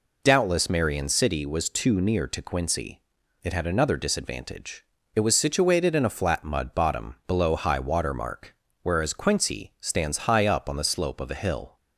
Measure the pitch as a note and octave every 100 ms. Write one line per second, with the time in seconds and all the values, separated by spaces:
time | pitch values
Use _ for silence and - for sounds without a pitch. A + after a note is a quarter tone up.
0 | _ _ C3+ C#3 G#2 E2+ - F2 D#2+ D2
1 | C#2+ - B2 D2+ C#2+ D#2+ - - C3+ F#2+
2 | F#2+ A2 C#2 - - F2+ E2+ - G#1+ A#1+
3 | _ _ _ _ - F2 E2 F#2+ C#3 D#2
4 | C#2+ - B1+ B1 - - - - _ _
5 | _ - G#2+ G#2+ D#3 D3+ F3+ F3 F3 D#3
6 | A#2 - F2 D#2+ D#2 C#2+ B1+ - D#2+ B1
7 | A1 - - F2+ E2+ D#2+ F2 C#2 C2 E2
8 | D2 C2 A#1 - - _ _ _ E2+ E2+
9 | D#2 - - - - - - _ - -
10 | D2+ D2 - A2 G#2 D#2+ - C#2+ D2 -
11 | D2 C2 C2 - G2+ B1+ G1+ _ _